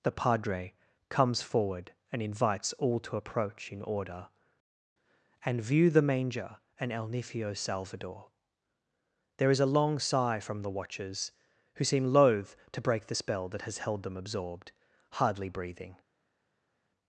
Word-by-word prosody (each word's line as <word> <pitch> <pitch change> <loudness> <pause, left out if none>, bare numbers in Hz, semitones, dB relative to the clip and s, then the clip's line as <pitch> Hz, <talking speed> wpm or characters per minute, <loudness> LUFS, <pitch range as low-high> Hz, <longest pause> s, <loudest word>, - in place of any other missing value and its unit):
The - - +2
Padre 105 -7 0 0.4
comes 125 -4 +3
forward 95 -3 -1 0.2
and 125 -4 -3
invites 105 -1 0
all 120 -5 +1
to 110 - -5
approach 105 0 -4
in 100 0 -11
order, 95 -4 -6 1.1
and 120 -2 -1
view 155 +10 +6
the 155 -1 +7
manger 125 -5 -1 0.2
and 125 -3 -3
El 115 -1 -4
Nifio 115 -3 -5
Salvador. 95 -1 -6 1.1
There 135 - +5
is 135 0 +5
a 140 - +6
long 150 +2 +4
sigh 125 -4 +2
from 105 +1 -7
the 100 - -4
watchers, 95 0 -5 0.4
who - - -1
seem 135 0 +3
loath 125 -7 +6 0.2
to - - -7
break - - +1
the - - -6
spell 90 -1 -2
that 100 +1 -8
has 110 -4 -6
held 105 -3 -3
them 95 -1 -7
absorbed, 90 -3 -7 0.4
hardly 100 -2 +1
breathing. 90 0 -9
110 Hz, 145 wpm, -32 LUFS, 95-125 Hz, 1.1 s, the